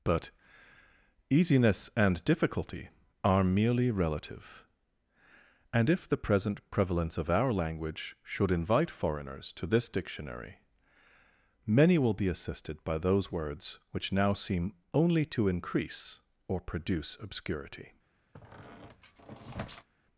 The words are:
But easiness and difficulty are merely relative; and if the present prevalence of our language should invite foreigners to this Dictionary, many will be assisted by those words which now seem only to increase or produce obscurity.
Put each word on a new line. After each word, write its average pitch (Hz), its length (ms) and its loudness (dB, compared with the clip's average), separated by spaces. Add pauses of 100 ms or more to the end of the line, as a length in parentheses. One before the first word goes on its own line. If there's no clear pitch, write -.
But - 280 0 (960)
easiness 131 640 4
and 98 280 2
difficulty - 680 -2 (340)
are 98 200 4
merely 117 480 2
relative; - 760 -4 (1040)
and 117 200 4
if - 160 0
the 143 100 0
present 101 420 0 (120)
prevalence 87 480 0
of 80 100 -2
our 113 240 2
language 80 720 -4
should - 280 0
invite 107 380 2
foreigners 71 640 -6
to - 140 -8
this 113 220 2
Dictionary, 62 720 -10 (1040)
many 151 320 6
will 117 160 2
be 98 120 0
assisted - 560 -6
by 80 140 -2
those 95 340 2
words 78 460 -6 (140)
which - 200 -4
now 101 220 2
seem 92 400 -2 (180)
only 165 320 2
to 113 240 0
increase - 760 -4 (260)
or 92 120 -2
produce 82 640 -4
obscurity. - 720 -10 (2250)